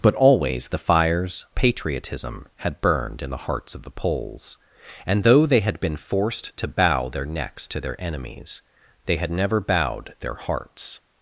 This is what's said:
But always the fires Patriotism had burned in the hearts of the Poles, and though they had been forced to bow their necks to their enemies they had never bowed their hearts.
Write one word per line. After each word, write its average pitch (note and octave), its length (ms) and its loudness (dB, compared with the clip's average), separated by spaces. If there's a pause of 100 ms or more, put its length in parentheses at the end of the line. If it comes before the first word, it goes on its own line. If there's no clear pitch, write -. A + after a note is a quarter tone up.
But A2 140 6
always D#2 540 4
the - 100 -4
fires E2+ 760 2
Patriotism - 1000 -2
had - 260 -4
burned B1 400 0
in C2+ 80 -6
the B1+ 160 -8
hearts - 280 -4
of B1 80 -8
the C2 80 -14
Poles, A#1 680 -4 (480)
and G2+ 180 0
though C#3 220 8
they C#3 140 4
had G2 200 -2
been D#2+ 160 -2
forced - 640 -2
to - 100 -4
bow D2 400 2
their C2+ 180 -4
necks D2+ 420 -6
to D#2 120 -4
their C2 200 -8
enemies C2+ 640 -6 (440)
they F2 100 2
had E2 160 -4
never G2 320 0
bowed C2+ 580 -2
their A#1 140 -6
hearts. - 680 -4 (220)